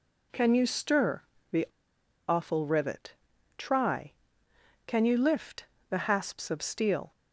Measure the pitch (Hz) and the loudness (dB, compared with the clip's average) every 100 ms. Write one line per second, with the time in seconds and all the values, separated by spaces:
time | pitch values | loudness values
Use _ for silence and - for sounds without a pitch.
0 | _ _ _ - 240 240 247 - - 294 | _ _ _ 0 4 4 2 -2 2 2
1 | 196 - _ _ _ 165 - _ _ _ | 2 -2 _ _ _ -2 -2 _ _ _
2 | _ _ - 170 - 160 147 156 143 - | _ _ -2 -2 0 -4 2 0 0 -8
3 | - _ _ _ _ - - 262 233 131 | -14 _ _ _ _ -16 -2 0 0 -2
4 | - _ _ _ _ _ _ _ - 226 | -8 _ _ _ _ _ _ _ -2 2
5 | 233 240 277 302 - - - _ _ 180 | 2 4 2 0 -4 -18 -20 _ _ -6
6 | 156 196 - - - 156 - - 214 160 | 0 -2 -2 -12 -8 -6 -6 -2 0 0
7 | - _ _ | -4 _ _